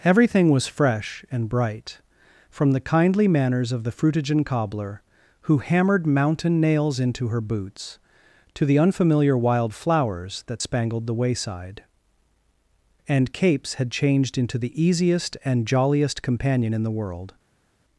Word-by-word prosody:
Everything 190 -1 +5
was 135 -4 +3
fresh 125 -9 -1
and 120 -3 -3
bright, 115 -1 -4 0.5
from 140 -2 +1
the 135 - 0
kindly 185 +8 +3
manners 125 -7 +1
of 125 -3 -4
the 120 - -4
Frutigen 150 +3 0
cobbler, 105 -6 -5 0.4
who 155 -3 +2
hammered 180 - +2
mountain 155 +4 +1
nails 150 -3 +1
into 125 -1 -2
her 115 +1 -3
boots, 105 -3 -8 0.6
to 155 - 0
the 140 0 +4
unfamiliar 155 -6 +3
wild 120 -2 0
flowers 100 - -2
that 120 -4 -6
spangled 115 -2 -3
the 120 - -3
wayside. 110 -6 -4 1.3
And 130 -3 +1
Capes 165 -8 0
had 130 -3 -4
changed 135 -2 +1
into 125 0 -2
the 120 0 -5
easiest 175 0 +1
and 125 -5 -1
jolliest 135 +2 +1
companion 125 -2 -1
in 110 0 -2
the 110 - -3
world. 95 -4 -8
130 Hz, 140 wpm, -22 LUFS, 115-155 Hz, 1.3 s, Everything